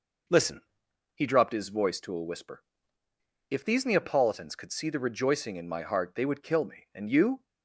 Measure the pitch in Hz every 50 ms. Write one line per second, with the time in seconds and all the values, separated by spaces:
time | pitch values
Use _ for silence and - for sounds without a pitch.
0 | _ _ _ _ _ _ 175 165 - - 71 - _ _ _ _ _ _ _ _
1 | _ _ _ _ 147 123 135 127 113 - 120 107 98 95 101 107 104 92 85 -
2 | - - 92 85 85 85 85 - - - 67 - _ _ _ _ _ _ _ _
3 | _ _ _ _ _ _ _ _ _ _ 135 135 - 214 226 262 262 262 208 170
4 | - - - 143 127 110 101 - 85 76 - - - 87 - - - 156 147 143
5 | 123 123 110 101 127 131 147 143 - 117 98 87 85 85 82 85 80 - 110 95
6 | 90 90 _ 117 127 143 139 - - - 160 160 135 92 - - _ _ _ -
7 | 101 107 127 147 190 240 262 - _ _ _ _